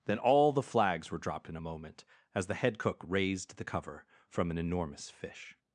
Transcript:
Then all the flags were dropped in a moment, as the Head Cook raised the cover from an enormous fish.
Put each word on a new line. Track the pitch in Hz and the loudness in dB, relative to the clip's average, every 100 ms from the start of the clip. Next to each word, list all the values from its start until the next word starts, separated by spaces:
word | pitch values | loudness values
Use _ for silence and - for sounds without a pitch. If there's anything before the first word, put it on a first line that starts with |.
Then | - 107 | -2 2
all | 123 143 147 | 6 8 6
the | 139 | 4
flags | - 120 101 85 - | 2 2 4 2 -4
were | 82 | -6
dropped | - 76 - | -4 -6 -8
in | |
a | 82 | -8
moment, | 82 78 80 - _ _ _ | -8 -8 -12 -18 _ _ _
as | 101 90 | -4 -2
the | |
Head | 92 127 110 | 0 0 2
Cook | 104 - | -2 -2
raised | 80 95 95 95 - - | -2 0 2 -2 -6 -12
the | |
cover | 87 90 78 73 _ _ _ | -6 -6 -6 -14 _ _ _
from | - 87 | -2 0
an | 82 | 0
enormous | 85 87 80 - - | -2 -2 -2 -8 -16
fish. | - - - - - _ | -12 -12 -12 -20 -20 _